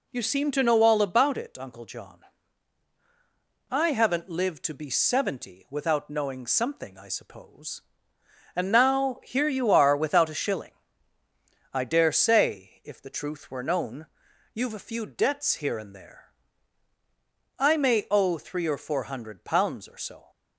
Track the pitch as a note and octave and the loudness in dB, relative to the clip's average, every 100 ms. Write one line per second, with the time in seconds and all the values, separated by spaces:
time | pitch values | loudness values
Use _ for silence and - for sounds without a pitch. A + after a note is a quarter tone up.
0 | _ B3 G#3+ C#4 D4 C#4 A#3+ A3+ A3+ A3 | _ -4 -2 0 0 2 4 6 6 6
1 | G3 A#3 C#4+ G3 G2+ - C3 A#2 A2+ A#2+ | 4 4 2 0 -8 -10 -12 -12 -12 -12
2 | F#2+ F#2 - _ _ _ _ _ _ _ | -12 -18 -20 _ _ _ _ _ _ _
3 | _ _ _ _ _ _ _ C4+ E4 A3 | _ _ _ _ _ _ _ -2 0 2
4 | A3 E3+ - D#3+ F#3 D#3 - C#3 D3 - | 2 2 -2 -2 -2 -2 -8 -6 -4 -2
5 | - B3 A#3 C3 G2 F#2 _ C#3+ D#3+ D3+ | 2 2 0 -4 -12 -18 _ -4 0 0
6 | - D3+ C#3+ C3 B2 - B3 C#4 G#2 F#2+ | 0 -4 -4 -6 -4 -2 -2 -4 -12 -12
7 | G2+ - - A2+ F#2 - D3+ - _ _ | -10 -10 -10 -18 -18 -14 -12 -12 _ _
8 | _ _ _ _ - - F#3 A3+ C4 C4+ | _ _ _ _ -8 -6 2 4 4 2
9 | C4+ B3 - B3+ D4+ C4 A#3+ F3 C#3+ C#3+ | -2 -4 -6 -2 -2 0 4 6 6 4
10 | D3+ F3+ E3 D3 - F3+ - _ _ _ | 4 2 2 -2 -4 -4 -6 _ _ _
11 | _ _ _ _ _ _ _ C3+ B2 E3 | _ _ _ _ _ _ _ -6 0 2
12 | D#3+ - - A3+ C#3+ G2 F#2+ _ - C3 | 4 2 4 4 4 -2 -16 _ -18 -14
13 | C3+ - D3 D3+ - C3 C3 F3+ B2 C3 | -12 -8 -8 -8 -10 -8 -2 -2 -2 -8
14 | D#3 _ _ _ _ - B3 G#3+ - A3+ | -14 _ _ _ _ -6 -6 -6 -8 -6
15 | F#3+ A#2+ A#3+ C#4 - - D3 A2+ G#2 F#2+ | -6 0 0 0 -4 -2 -2 -4 -8 -16
16 | F2 - _ _ _ _ _ _ _ _ | -18 -20 _ _ _ _ _ _ _ _
17 | _ _ _ _ _ - C#4 D#4 C4+ A3+ | _ _ _ _ _ 0 2 4 2 2
18 | - G#3 F#3+ D#3+ - F3+ E3 C#3+ - C#3+ | 2 2 2 0 -4 -4 -2 -4 -2 -4
19 | A#2 C3 A2 G2 - E3 G3 B2 - - | -2 -8 -8 -14 0 2 2 -4 -14 -12
20 | - E2 - _ _ | -12 -12 -20 _ _